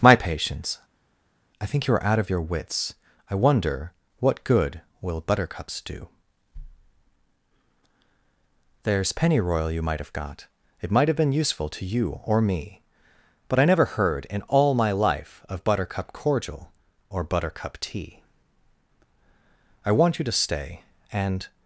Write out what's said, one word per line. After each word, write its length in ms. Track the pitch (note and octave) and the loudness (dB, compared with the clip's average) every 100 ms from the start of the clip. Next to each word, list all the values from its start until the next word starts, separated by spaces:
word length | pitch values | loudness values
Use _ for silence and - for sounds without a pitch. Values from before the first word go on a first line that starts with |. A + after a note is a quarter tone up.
"My 140 | B2 | 10
patience! 640 | A#2+ F#2 D2+ - D2+ - - _ _ _ _ _ _ _ _ | 8 4 -6 -6 -8 -10 -12 _ _ _ _ _ _ _ _
I 60 | - | -4
think 200 | D3 C3+ | -2 2
you 80 | |
are 80 | A2+ | 2
out 160 | G2+ A2 | 2 0
of 100 | G2+ | 0
your 120 | F#2 | -2
wits; 540 | D#2+ E2+ - - - - _ _ _ | -2 -4 -4 -8 -8 -12 _ _ _
I 60 | G2 | 2
wonder 560 | B2+ C3+ E2 C2+ D#2+ _ _ _ | 4 4 0 -4 -10 _ _ _
what 240 | B2+ - | -2 -2
good 380 | - A#2+ D2 E2+ _ _ | 2 2 2 -4 _ _
will 200 | F#2 E2 | -8 -6
buttercups 600 | - G#2 E2+ - - - | -2 -2 -2 -8 -12 -14
do? 280 | - - - _ _ _ _ - - - _ _ _ _ _ _ _ _ _ _ _ _ _ _ _ _ _ _ _ _ | -12 -14 -14 _ _ _ _ -16 -16 -18 _ _ _ _ _ _ _ _ _ _ _ _ _ _ _ _ _ _ _ _
"There's 300 | A2 G2+ F#2+ | 0 0 0
pennyroyal 580 | - E3 C#3+ F2 E2 D#2+ | 0 2 2 2 0 0
you 100 | E2 | -2
might 200 | D#2+ D#2 | -2 -4
have 120 | D#2 | -6
got, 360 | - D2 D2 - _ _ _ | -10 -10 -12 -20 _ _ _
It 100 | F2 | 0
might 160 | A2 D3 | 2 2
have 100 | D#3 | 2
been 140 | D3 | 0
useful 380 | C#3 D3+ - D#2 | 0 -2 -4 -6
to 160 | - | -6
you 360 | F#2 A#2 F#2+ - | -4 -2 -2 -4
or 160 | - A2 | 0 2
me, 420 | G#2+ F2+ C#2+ - _ _ _ _ _ _ _ | 2 0 -6 -18 _ _ _ _ _ _ _
But 140 | C3 | 2
I 40 | |
never 200 | D3+ F3 | 4 4
heard, 400 | C#3 - F#2 C#2+ | 2 2 0 0
in 180 | D2 G2+ - | -6 -8 0
all 260 | C#3 C#3+ | 2 4
my 160 | B2+ A2 | 2 2
life, 540 | G2 G#2 D2 - - - | 2 0 0 -8 -20 -10
Of 140 | F#2 | -4
buttercup 480 | - G2+ F2+ - - | 0 0 -2 -6 -10
cordial 640 | - D3 C3+ - C#2+ - _ _ _ _ | -6 -2 -2 -4 -14 -18 _ _ _ _
or 140 | F#2 | -6
buttercup 560 | D#2+ F2+ E2 - - - | -2 -2 -4 -8 -12 -10
tea. 460 | - G#2 - - _ _ _ _ _ _ _ _ _ _ _ _ _ _ _ _ | -10 -10 -12 -18 _ _ _ _ _ _ _ _ _ _ _ _ _ _ _ _
"I 80 | G#2 | 0
want 260 | A2 G3+ - | 4 4 2
you 60 | |
to 80 | C3 | -4
stay 500 | G#2 - D#2 C#2 E2+ _ _ _ | -2 -2 -4 -6 -14 _ _ _
and 340 | G#2 G2 F#2+ - _ | -4 -2 -4 -8 _